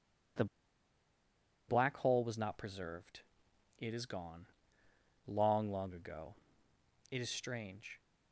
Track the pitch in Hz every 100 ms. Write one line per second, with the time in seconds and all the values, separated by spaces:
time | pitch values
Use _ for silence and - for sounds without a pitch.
0 | _ _ _ - 104 _ _ _ _ _
1 | _ _ _ _ _ _ - 120 135 -
2 | 131 123 117 110 107 - 104 95 85 85
3 | - - _ _ _ _ _ _ 117 117
4 | 117 98 85 85 101 _ _ _ - _
5 | _ _ - 104 107 107 107 98 95 90
6 | 87 80 80 - _ _ _ _ _ _
7 | - 131 120 - - 120 101 95 - -
8 | _ _ _